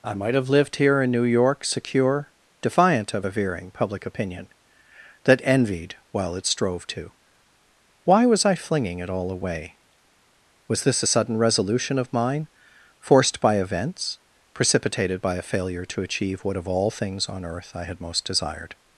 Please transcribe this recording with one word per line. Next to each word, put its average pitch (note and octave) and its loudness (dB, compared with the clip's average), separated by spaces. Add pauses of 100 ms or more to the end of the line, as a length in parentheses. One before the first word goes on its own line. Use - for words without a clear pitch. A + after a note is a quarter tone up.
I G#2+ -6
might G2+ -2
have C3 0
lived C#3+ 4
here C#3 4
in B2+ 2
New A#2+ 2
York, B2 4
secure, C3+ 0 (300)
defiant E3+ 4
of G2 -4
a G2 -2
veering F#2 -4
public G2+ -4
opinion F#2+ -8 (760)
that C3 6
envied G#2 0 (160)
while F2+ -4
it F#2+ -8
strove F2+ -2
to. E2 -12 (920)
Why G3+ 6
was A#3 4
I G3 4
flinging A2 -2
it F2+ -6
all F#2 -2
away? F2 -8 (920)
Was A2 -2
this - 2
a A2+ 0
sudden A2 0
resolution A2+ 0
of B2 -4
mine, C3 -2 (500)
forced - 4
by G#2+ 4
events, F#2+ -4 (360)
precipitated G2 0
by F#2 -2
a F2+ -6
failure F2+ -4
to - -6
achieve F#2+ -4
what G2 -2
of F2+ -6
all F#2+ 0
things G2 -6
on F#2 -10
earth E2+ -12
I F2 -8
had F2 -10
most E2+ -6
desired? D#2+ -6 (240)